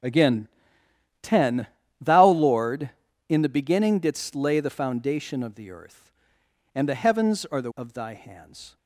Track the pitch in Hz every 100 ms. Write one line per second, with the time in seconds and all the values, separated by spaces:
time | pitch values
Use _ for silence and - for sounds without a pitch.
0 | 127 139 147 113 107 _ _ _ _ _
1 | _ _ - 214 131 123 110 _ _ _
2 | 147 170 190 170 147 117 117 127 139 _
3 | _ _ _ 156 147 139 139 185 214 208
4 | 160 - - 143 143 151 143 - 135 120
5 | 135 147 - 135 117 104 101 87 85 _
6 | _ _ _ _ _ _ _ 135 143 123
7 | 226 220 220 208 - 143 123 - 120 123
8 | 113 107 - 90 76 - - _